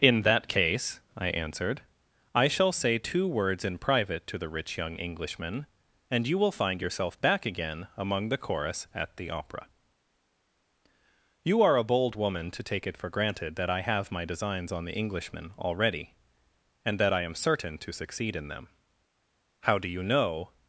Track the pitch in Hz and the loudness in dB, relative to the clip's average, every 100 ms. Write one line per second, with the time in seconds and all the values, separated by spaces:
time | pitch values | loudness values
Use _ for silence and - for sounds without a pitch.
0 | 135 117 107 113 - 101 82 101 - - | 8 8 6 4 2 2 2 2 -4 -10
1 | _ - 90 82 80 - 90 151 - _ | _ -4 -2 0 -4 -2 -2 -2 -8 _
2 | _ _ _ 123 139 - 190 175 117 117 | _ _ _ 2 2 4 2 4 2 0
3 | - 175 190 123 95 92 98 90 - 131 | 0 0 0 2 0 0 -2 -2 2 2
4 | 98 85 - 90 82 80 - - 82 82 | 2 -4 -6 -8 -6 -6 -6 -6 -6 -6
5 | 87 82 78 - 82 117 147 _ _ _ | -8 -6 -8 -6 -6 -6 -10 _ _ _
6 | _ 120 117 185 202 - 98 92 90 - | _ 0 2 2 2 2 0 0 -4 -2
7 | 90 - 151 190 113 90 80 78 92 - | -4 2 2 2 -2 -4 -6 -6 -10 -6
8 | 98 98 110 131 - 82 76 - - - | -2 0 -2 -4 -2 -2 -2 -6 -8 -6
9 | 82 - 87 82 - - - _ _ _ | -8 -6 -6 -6 -8 -14 -14 _ _ _
10 | _ _ _ _ _ _ _ _ _ _ | _ _ _ _ _ _ _ _ _ _
11 | _ _ _ _ 156 220 202 135 113 123 | _ _ _ _ 2 6 8 6 4 4
12 | 123 107 104 90 85 - - 101 95 - | 2 2 0 0 -4 -8 -4 -4 -4 -6
13 | 90 101 107 95 80 80 90 92 95 104 | -6 0 0 0 -6 -4 -2 0 0 -2
14 | 98 90 85 85 104 95 87 87 85 98 | -2 -6 -4 -4 -4 -4 -4 -6 -4 -4
15 | 107 90 - 82 80 - 90 85 110 90 | -2 -4 -6 -12 -12 -6 -4 2 0 0
16 | - _ _ _ _ _ _ _ 113 101 | -10 _ _ _ _ _ _ _ -4 2
17 | 101 92 87 82 165 156 85 78 - - | 4 4 0 -2 0 0 -2 -8 -10 -8
18 | 85 - 113 87 73 - - _ _ _ | -10 -4 -4 -4 -8 -12 -14 _ _ _
19 | _ _ _ _ _ _ - 104 90 87 | _ _ _ _ _ _ 2 2 0 -4
20 | 95 139 107 80 92 _ | 0 2 2 -2 -8 _